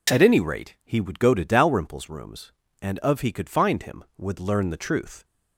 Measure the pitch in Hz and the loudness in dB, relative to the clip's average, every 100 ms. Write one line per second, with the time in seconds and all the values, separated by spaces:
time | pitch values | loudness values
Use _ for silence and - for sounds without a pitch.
0 | - 127 208 196 78 62 - _ _ 113 | 2 6 6 6 0 -6 -10 _ _ -4
1 | 95 85 120 113 76 113 160 120 78 69 | -4 2 4 4 2 4 4 2 -4 -12
2 | - 78 53 53 - _ _ _ 98 98 | -12 -14 -14 -18 -20 _ _ _ -8 -2
3 | 139 143 123 - 87 151 196 107 - - | -2 0 -2 -4 -4 0 0 -2 -6 -18
4 | - - 95 92 90 104 92 80 - 151 | -20 -10 -8 -6 -2 0 0 -4 -4 -4
5 | - - _ _ _ | -4 -18 _ _ _